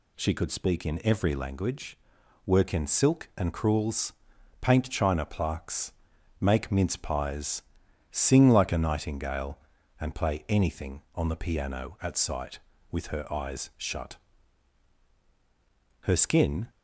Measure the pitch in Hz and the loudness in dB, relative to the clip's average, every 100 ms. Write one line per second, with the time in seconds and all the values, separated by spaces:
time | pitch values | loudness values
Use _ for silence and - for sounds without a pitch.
0 | _ - - 90 80 - 95 87 85 76 | _ -4 -2 0 -2 -2 -2 -2 -2 -2
1 | 107 107 85 69 67 67 104 139 - - | 0 2 0 -2 -6 -6 -6 -6 -14 -18
2 | _ _ _ _ - 92 90 87 73 - | _ _ _ _ 2 4 4 0 -2 2
3 | 139 165 - - 87 - 107 110 107 110 | 2 0 -10 -4 -4 0 0 2 0 -4
4 | - _ _ _ - _ - 127 127 - | -8 _ _ _ -20 _ 4 4 2 0
5 | 98 85 73 - 80 80 - - - _ | 2 2 -2 -4 -4 -4 -8 -10 -10 _
6 | _ _ _ _ 95 110 - 98 90 - | _ _ _ _ 2 2 2 0 0 -2
7 | - 76 71 71 73 - _ _ _ _ | -4 -2 -2 -6 -8 -10 _ _ _ _
8 | _ - - 131 135 110 90 82 80 76 | _ -4 4 8 10 8 6 2 0 -2
9 | - 69 67 69 69 71 _ _ _ _ | -4 -8 -6 -6 -6 -10 _ _ _ _
10 | 76 - 82 76 - 104 90 - 69 69 | -8 -2 -4 -4 0 2 2 0 -12 -12
11 | _ - 82 78 87 78 69 65 65 - | _ -4 -2 -2 -2 -2 -4 -6 -10 -8
12 | 87 - - 65 65 - _ _ _ 85 | -8 -4 -4 -4 -8 -14 _ _ _ -6
13 | - 76 73 76 69 65 - _ - - | -4 -8 -6 -6 -6 -8 -12 _ -8 -8
14 | - - _ _ _ _ _ _ _ _ | -10 -18 _ _ _ _ _ _ _ _
15 | _ _ _ _ _ _ _ _ _ _ | _ _ _ _ _ _ _ _ _ _
16 | - 90 - 165 87 76 120 _ | 0 0 2 2 2 0 -6 _